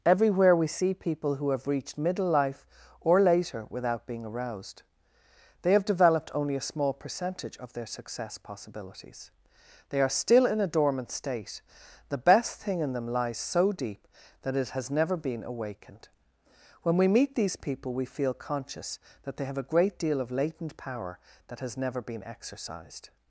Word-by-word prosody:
Everywhere 185 0 +7
we 165 -1 +2
see 185 +4 0
people 155 -5 -2
who 140 0 -1
have 135 0 -2
reached 140 -2 -2
middle 180 +5 0
life 140 -4 +2 0.4
or 175 +4 +6
later 175 - +3
without 120 -2 -3
being 115 -2 -7
aroused. 115 -3 -7 0.8
They 180 - +4
have 205 -1 +5
developed 175 -6 +4
only 145 -1 -1
a 135 - -3
small 145 -1 -1
percentage 180 +6 -7
of 125 -1 -14
their 120 -1 -7
success - - -8
possibilities. - - -13 0.6
They 140 - +1
are 135 - +4
still 250 - +6
in 215 - 0
a 205 - +3
dormant 145 -7 +1
state. 120 -8 -6 0.5
The 140 - -2
best 185 - +5
thing 195 -4 -3
in 145 -5 -1
them 120 -2 -5
lies 120 -1 -1
so 180 +8 +2
deep 115 - -7 0.3
that 135 0 -3
it 135 -2 0
has 130 -1 -5
never 160 +6 +2
been 130 -9 -5
awakened. 110 -4 -10 0.7
When 170 +1 +2
we 185 0 +6
meet 265 +8 +4
these 205 -7 +1
people 135 -2 -6
we 130 +1 -2
feel 130 +1 -2
conscious 140 +1 -6 0.2
that 135 - -9
they 140 - -3
have 135 +1 -5
a 135 +3 -8
great 175 +3 +3
deal 155 -4 0
of 125 -1 -5
latent 155 +4 -3
power 115 -9 -8 0.3
that - - -11
has 130 -1 -7
never 130 -1 -3
been 115 -3 -9
exercised. 80 -4 -11
140 Hz, 175 wpm, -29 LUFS, 125-175 Hz, 0.8 s, Everywhere